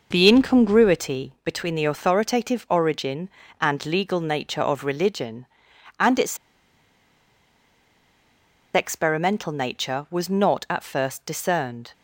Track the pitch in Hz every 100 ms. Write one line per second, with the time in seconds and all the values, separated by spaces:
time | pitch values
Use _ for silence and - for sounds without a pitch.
0 | _ 175 185 247 - 254 214 214 220 165
1 | - 131 135 _ - - 175 160 151 143
2 | 185 185 220 240 - 240 - 175 160 143
3 | 135 139 185 - - - 156 143 147 180
4 | 190 180 160 151 - - 127 143 139 143
5 | 196 - 120 113 131 _ _ _ - _
6 | 214 254 - - _ _ _ _ _ _
7 | _ _ _ _ _ _ _ _ _ _
8 | _ _ _ _ _ _ _ - - -
9 | 165 156 180 208 - 147 127 - - 131
10 | 147 175 175 196 196 139 - - - 143
11 | 135 - - 156 - 170 127 120 120 -